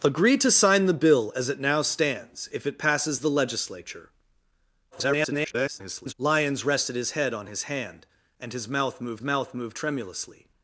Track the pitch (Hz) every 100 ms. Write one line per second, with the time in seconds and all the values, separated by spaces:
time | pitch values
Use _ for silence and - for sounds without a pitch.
0 | 147 139 220 269 269 - 202 196 190 160
1 | 160 139 107 127 127 139 139 151 147 -
2 | 147 117 - - - 131 143 139 156 147
3 | 156 135 151 143 127 117 - 92 - 87
4 | 78 _ _ _ _ _ _ _ _ -
5 | 135 147 151 143 151 - 135 - 95 -
6 | - - 139 156 143 135 143 139 - 123
7 | 117 156 139 113 101 101 - 143 104 85
8 | - _ _ _ 120 123 110 139 135 -
9 | 120 107 135 139 127 123 117 - 151 139
10 | 98 87 - 85 _ _